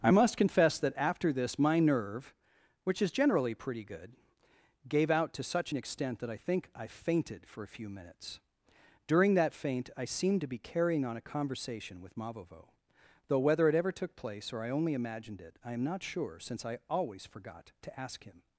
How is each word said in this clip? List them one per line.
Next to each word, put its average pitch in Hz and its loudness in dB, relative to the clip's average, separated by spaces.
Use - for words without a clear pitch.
I - 8
must 208 6
confess 165 4
that 135 -2
after 160 0
this 127 -2
my 151 4
nerve, 127 0
which 190 -2
is 185 0
generally 175 2
pretty 113 -8
good, 101 -12
gave 151 4
out 160 2
to 156 -8
such - -4
an 143 -2
extent 123 -6
that 117 -6
I 110 -8
think - -2
I 113 -10
fainted - -4
for - -12
a - -14
few 107 -10
minutes. 92 -14
During 190 6
that 165 4
faint 127 -4
I 127 -4
seemed 190 0
to 151 -2
be 127 -6
carrying 170 0
on 117 -4
a 113 -10
conversation 123 -6
with 95 -16
Mavovo, 110 -10
though 139 4
whether 156 6
it 151 6
ever 175 2
took - -8
place 107 -8
or 110 -6
I 117 -4
only 156 0
imagined 113 -6
it 82 -18
I 120 -8
am 120 -2
not 180 -4
sure, 104 -6
since - -8
I 120 -6
always 143 -4
forgot 92 -16
to - -14
ask - -12
him. 87 -20